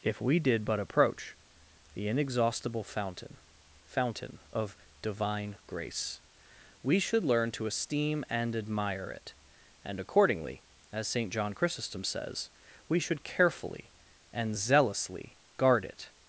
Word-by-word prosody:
If 110 -1 0
we 145 +7 +4
did 120 -9 +3
but 110 -1 +1
approach 100 - +2 0.6
the 105 +2 -4
inexhaustible 120 -2 +1
fountain 95 -3 -6 0.5
fountain 125 -4 -2 0.2
of 105 -2 -3 0.3
Divine 105 -1 -3
grace, - - -5 0.6
we 145 +10 +5
should 225 +3 +2
learn 115 -2 +4
to 110 - -4
esteem 150 +6 0
and 115 0 -1
admire 105 -3 -2
it, - - -11 0.5
and - - -7
accordingly, - - +3 0.3
as 110 0 -3
Saint 115 -5 -1
John 105 0 -1
Chrysostom 140 - -2
says, - - -3 0.4
we 170 +3 +3
should 165 -2 -2
carefully 180 -2 +1 0.4
and 110 -2 -2
zealously 115 +2 +3 0.2
guard 125 -6 +6
it. - - -13
115 Hz, 125 wpm, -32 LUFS, 105-135 Hz, 0.6 s, guard